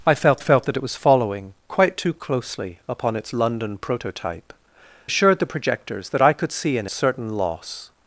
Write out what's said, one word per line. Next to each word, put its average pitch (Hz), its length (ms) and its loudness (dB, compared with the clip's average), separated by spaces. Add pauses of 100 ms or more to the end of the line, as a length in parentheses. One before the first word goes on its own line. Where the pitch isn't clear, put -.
I 156 100 6
felt 143 260 4
felt 135 280 4
that 135 100 -4
it 131 80 -4
was 127 140 -8
following 101 560 2 (160)
quite 190 300 2
too 170 160 -2
closely 113 640 -6 (100)
upon 120 260 -2
its 110 200 -6
London 113 440 -2
prototype, 92 760 -6 (520)
assured 190 340 2
the - 60 2
projectors 107 640 -6
that - 120 0
I 147 120 8
could - 180 -4
see 143 240 -2
in 104 160 -4
certain 123 460 -2
loss. - 560 -6 (140)